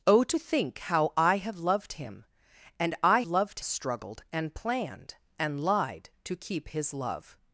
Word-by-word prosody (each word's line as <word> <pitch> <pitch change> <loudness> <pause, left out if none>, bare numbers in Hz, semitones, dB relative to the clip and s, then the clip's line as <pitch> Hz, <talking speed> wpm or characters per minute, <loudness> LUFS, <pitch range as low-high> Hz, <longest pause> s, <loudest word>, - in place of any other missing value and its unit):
Oh, 215 +5 +9
to 330 +6 +1
think 310 -4 -1
how 160 -3 +2
I 170 +4 +6
have 200 -1 -7
loved 190 +4 0
him! - - -12 0.5
and 170 -1 0
I 225 +2 +8
loved 190 +4 0
struggled 110 -5 -4
and 160 -1 -4
planned 240 -1 -5 0.2
and 150 -2 -1
lied 195 +6 0
to 180 - -5
keep 175 -3 -6
his 150 -1 -2
love 135 -3 -7
175 Hz, 160 wpm, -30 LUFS, 155-205 Hz, 0.5 s, Oh